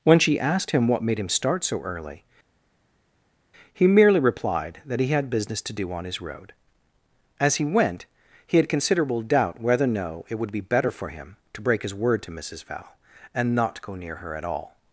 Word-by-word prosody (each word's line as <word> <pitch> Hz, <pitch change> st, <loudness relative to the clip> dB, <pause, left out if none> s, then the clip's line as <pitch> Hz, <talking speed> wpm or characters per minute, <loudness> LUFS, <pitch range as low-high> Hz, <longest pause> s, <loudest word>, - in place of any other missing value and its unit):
When 160 Hz, +1 st, +9 dB
she 155 Hz, -2 st, +4 dB
asked 160 Hz, +9 st, -1 dB
him 125 Hz, -7 st, +3 dB
what 120 Hz, -1 st, +1 dB
made 115 Hz, -1 st, -1 dB
him 95 Hz, -4 st, -5 dB
start -, -, +1 dB
so -, -, -1 dB
early, 80 Hz, -6 st, -10 dB, 1.5 s
he 180 Hz, -, +3 dB
merely 205 Hz, 0 st, +8 dB
replied 100 Hz, -, -1 dB
that 130 Hz, -3 st, -5 dB
he 130 Hz, -, +1 dB
had 145 Hz, -3 st, 0 dB
business 110 Hz, -2 st, -3 dB
to 120 Hz, -, -8 dB
do 95 Hz, -4 st, -6 dB
on 85 Hz, 0 st, -7 dB
his 90 Hz, 0 st, -6 dB
road. -, -, -13 dB, 0.9 s
As 145 Hz, 0 st, +4 dB
he 155 Hz, -, -1 dB
went, 90 Hz, -, +1 dB, 0.4 s
he 170 Hz, -, +3 dB
had 160 Hz, -, +4 dB
considerable 145 Hz, -6 st, +1 dB
doubt 110 Hz, -1 st, +1 dB
whether 125 Hz, +4 st, +3 dB
or 120 Hz, -5 st, +1 dB
no 85 Hz, -4 st, -7 dB
it 115 Hz, -, -5 dB
would 110 Hz, -2 st, -5 dB
be 105 Hz, -, -4 dB
better 95 Hz, -, +1 dB
for -, -, -9 dB
him -, -, -15 dB, 0.2 s
to 105 Hz, -, -12 dB
break 120 Hz, -2 st, +1 dB
his 100 Hz, -1 st, -5 dB
word 110 Hz, +1 st, 0 dB
to 85 Hz, -, -13 dB
Missus 80 Hz, -2 st, -11 dB
Val, -, -, -13 dB, 0.3 s
and 120 Hz, 0 st, -1 dB
not 115 Hz, -2 st, -1 dB
go 100 Hz, -, -11 dB
near 85 Hz, -3 st, -10 dB
her 80 Hz, -1 st, -10 dB
at 80 Hz, -, -9 dB
all. -, -, -7 dB
115 Hz, 210 wpm, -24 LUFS, 95-140 Hz, 1.5 s, When